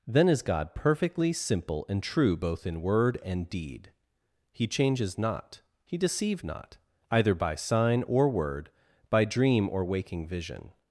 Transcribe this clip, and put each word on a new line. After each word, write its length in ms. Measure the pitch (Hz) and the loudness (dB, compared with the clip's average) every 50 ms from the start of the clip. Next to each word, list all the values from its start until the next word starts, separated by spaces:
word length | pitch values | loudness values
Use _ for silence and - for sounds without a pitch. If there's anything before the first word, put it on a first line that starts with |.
| _ | _
Then 200 | - 113 143 175 | 2 4 6 6
is 140 | 185 156 123 | 6 4 2
God 320 | - - 90 78 76 80 _ | 0 -2 -2 -2 -2 -6 _
perfectly 560 | - - 147 151 - 185 170 - - 165 165 165 | -2 0 0 2 2 -2 -4 -2 -2 -2 0 -2
simple 520 | - - - 110 90 85 - 80 78 - | -4 -2 -2 -2 -2 -2 -4 -6 -6 -4
and 140 | - 98 98 | -4 -4 -4
true 340 | - - - 165 147 104 87 | -4 -2 2 2 4 4 2
both 320 | 78 87 85 82 - - | 0 -2 -4 -4 -4 -6
in 160 | 90 82 82 | -8 -8 -4
word 380 | 82 92 104 110 120 123 120 - - | -2 0 2 4 2 2 0 -2 -6
and 260 | 92 92 90 87 87 | -4 -4 -4 -4 -4
deed; 420 | - 90 80 71 62 52 95 - _ _ _ _ _ _ _ _ _ _ _ _ | -6 -8 -8 -8 -12 -14 -16 -20 _ _ _ _ _ _ _ _ _ _ _ _
he 140 | _ - 120 | _ -4 -4
changes 500 | 110 - - 139 135 135 127 110 92 - | -4 0 2 2 2 2 0 -2 -4 -2
not; 440 | - 107 113 95 65 - _ - - _ _ _ _ _ | -4 -4 -2 -4 -6 -10 _ -20 -20 _ _ _ _ _
he 140 | _ - | _ -4
deceive 460 | 170 190 170 - - 214 214 208 170 - | -2 -2 -2 -2 -2 -2 -2 -4 -4 -6
not, 340 | 82 73 - - _ - _ _ _ _ _ _ _ | -8 -8 -10 -12 _ -20 _ _ _ _ _ _ _
either 240 | 117 117 104 107 95 | 2 4 4 4 2
by 200 | 80 90 82 78 | 2 0 -2 -2
sign 480 | - - - 117 113 113 117 120 120 - | -6 -2 0 2 2 4 4 2 0 0
or 260 | - 120 127 143 143 | 0 2 2 2 4
word, 400 | 123 92 78 73 69 71 76 - _ _ _ _ _ _ _ _ | 2 0 -2 -2 -4 -6 -10 -12 _ _ _ _ _ _ _ _
by 160 | - 110 110 | 2 2 2
dream 440 | 107 - 120 131 135 127 110 101 95 | 2 2 2 4 4 4 4 2 2
or 160 | - 95 92 | 0 -2 -2
waking 420 | 87 95 95 92 - 92 85 80 | 0 -2 -4 -4 -6 -8 -8 -6
vision. 440 | 80 90 87 82 80 62 50 - 87 _ _ _ _ | -6 -6 -8 -8 -8 -12 -14 -14 -18 _ _ _ _